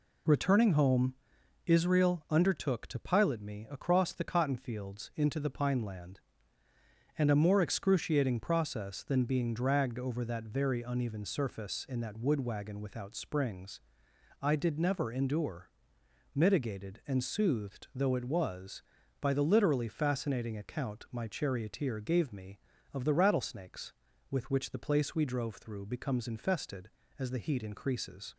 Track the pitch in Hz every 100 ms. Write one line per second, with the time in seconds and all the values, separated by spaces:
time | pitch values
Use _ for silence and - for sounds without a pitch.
0 | _ _ - 143 - 202 233 151 139 127
1 | 127 - _ _ _ _ - 170 175 180
2 | 180 175 _ 160 180 180 - 120 - -
3 | - 190 190 110 104 104 110 143 - 180
4 | 180 - - 175 143 127 - 107 98 101
5 | - - 147 151 143 - 143 131 104 92
6 | 87 95 _ _ _ _ _ _ _ _
7 | _ - 147 147 165 202 170 - - 190
8 | - 147 131 120 - 165 160 120 98 -
9 | - 131 120 127 120 113 127 143 131 117
10 | 127 117 113 117 113 120 139 123 117 123
11 | 120 107 101 - 135 - 104 - - 123
12 | 113 107 123 147 120 107 101 104 107 120
13 | 101 - - 147 127 92 95 - _ _
14 | _ _ _ _ 143 151 170 151 175 190
15 | 120 123 135 151 135 85 - _ _ _
16 | _ _ _ 139 180 185 120 98 98 98
17 | - 131 123 - 208 117 101 - - 127
18 | 135 127 120 165 127 92 95 - _ _
19 | _ _ 139 143 147 214 196 131 113 -
20 | 147 139 147 127 117 110 - - 120 104
21 | - 123 113 - 147 123 107 - 139 110
22 | 107 175 143 98 95 98 _ _ _ 135
23 | 127 147 196 160 - 107 92 - - _
24 | _ _ _ 135 - 135 - 120 - 147
25 | 147 160 143 123 117 - - 101 98 120
26 | - 127 117 113 - 180 - 95 95 _
27 | _ - 127 123 131 131 110 104 135 123
28 | - 87 -